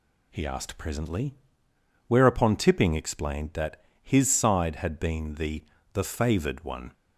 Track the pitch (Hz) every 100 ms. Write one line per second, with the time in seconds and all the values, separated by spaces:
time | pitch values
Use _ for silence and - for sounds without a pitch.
0 | _ _ _ - 73 65 - - 82 73
1 | 78 87 143 - _ _ _ _ _ _
2 | _ 120 131 - 113 104 - 185 98 78
3 | - - 73 71 76 - 78 - _ _
4 | - 135 131 - 117 95 82 80 85 76
5 | 82 80 78 76 78 78 _ _ _ 101
6 | 92 - 120 101 76 64 69 64 62 _
7 | _